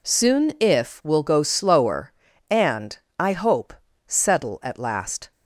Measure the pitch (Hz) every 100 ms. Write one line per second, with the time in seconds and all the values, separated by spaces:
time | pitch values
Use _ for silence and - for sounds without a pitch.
0 | - - 233 269 302 - 226 135 117 -
1 | 151 156 147 151 147 - 196 165 117 73
2 | - _ _ _ _ 220 175 110 107 -
3 | _ - 185 180 226 127 - - _ _
4 | _ - - 175 123 98 127 - 120 104
5 | 90 - - _